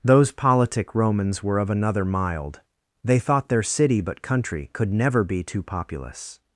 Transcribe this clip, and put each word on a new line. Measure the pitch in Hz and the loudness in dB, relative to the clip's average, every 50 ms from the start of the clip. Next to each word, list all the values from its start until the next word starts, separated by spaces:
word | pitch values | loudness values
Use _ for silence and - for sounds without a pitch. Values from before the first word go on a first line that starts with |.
| - | 6
Those | 123 131 139 143 135 | 6 6 6 6 4
politic | - - - 135 127 127 123 117 - 117 101 - - | 0 0 2 2 4 4 2 0 0 -6 -6 -2 0
Romans | 110 110 110 107 101 98 98 98 - - | 0 2 2 2 0 0 -2 -4 -4 -4
were | 101 101 101 | -2 0 0
of | 104 98 | 0 0
another | 107 104 107 107 98 101 95 | 0 0 0 0 0 -2 -2
mild, | 95 95 95 95 90 85 78 71 73 73 - _ _ _ _ _ _ _ _ - | 0 0 0 -2 -2 -4 -6 -8 -10 -12 -14 _ _ _ _ _ _ _ _ 0
they | 113 127 123 | 0 0 2
thought | - - 143 139 - - | 2 2 0 0 0 0
their | 123 113 101 | 0 0 0
city | - - - 151 139 123 104 | 0 0 2 2 2 2 0
but | 87 92 76 - | 0 -4 -8 -10
country | - - 131 131 117 - 90 78 71 - - | -4 -2 -2 -2 -2 -4 -6 -8 -8 -10 -6
could | - 113 98 | -4 -2 -2
never | 98 107 120 139 123 120 101 | 0 0 0 2 2 0 0
be | 90 98 90 85 | 0 -2 -6 -6
too | - - 101 87 | -6 -8 -8 -6
populous. | - 98 87 85 - 82 71 65 64 - - - - - _ _ _ _ | -6 -8 -8 -8 -8 -10 -10 -10 -12 -14 -16 -18 -18 -18 _ _ _ _